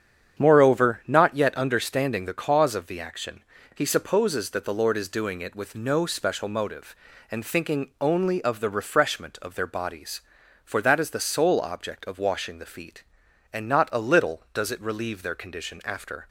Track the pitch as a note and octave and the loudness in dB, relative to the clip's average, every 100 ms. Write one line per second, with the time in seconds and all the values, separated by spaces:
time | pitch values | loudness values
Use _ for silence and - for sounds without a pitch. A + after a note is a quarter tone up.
0 | _ _ _ - C#3+ D3 C3+ A#2+ B2 A2+ | _ _ _ 2 8 10 8 6 2 2
1 | - D3 E3+ C#3+ C3+ - C3 A#2+ - C3+ | 2 4 4 4 0 2 0 0 0 -2
2 | C#3 G#2+ F#2 - - D3 D3+ G#2 F2 F2 | -2 -2 -6 -6 0 4 4 0 -6 -10
3 | E2 - - D#2+ _ - - - C#3+ D#3 | -10 -10 -12 -14 _ -20 -20 -4 0 0
4 | - G3 A3+ C3 F#2+ G2+ - G#2 A2+ G#2+ | 2 2 2 -2 -4 -4 -4 2 2 2
5 | F#2+ A2+ G#2+ F2+ F2 G2+ G2+ A2 A#2+ D3+ | -2 -4 -4 -4 -8 -8 -10 -6 0 0
6 | E3+ - G2 - G#2 G#2+ G#2 D2+ - - | 0 -2 -2 -2 -4 -2 -4 -6 -16 -20
7 | - - - A2 A2 E3+ D#3+ D3 C#3 _ | -20 -20 -10 -8 -2 -2 0 -4 -4 _
8 | C#3+ F3 F#3 F3+ B2 G#2+ A2 G2+ - D3+ | 0 2 0 0 -2 -2 -2 -4 0 2
9 | D3 - D#2 - F2 F2+ F2+ F#2 F2+ E2 | 2 -2 -10 -14 -12 -6 -6 -4 -6 -8
10 | - - _ _ _ _ _ A2+ B2 D3 | -12 -14 _ _ _ _ _ 2 4 2
11 | D3+ A2 - - E3+ C#3 E2 F2 - D#2 | 0 -4 -4 2 2 2 0 -8 -10 -10
12 | - F#2 G2 F2+ - E2 E2 - E2 - | -12 -2 -2 -2 -6 -12 -14 -14 -16 -18
13 | _ _ _ _ _ A2 A2 C#3+ D#3 A#2+ | _ _ _ _ _ -10 0 2 2 -2
14 | A2+ E3+ E2+ E2 _ - G#2+ A2+ G#2+ G#2+ | 4 4 4 -6 _ -4 -4 -4 -6 -4
15 | A#2 G2+ F2+ E2+ - E2+ - - - F#2+ | -6 -6 -6 -8 -10 -10 -10 -10 -8 -8
16 | - D2 - | -10 -14 -12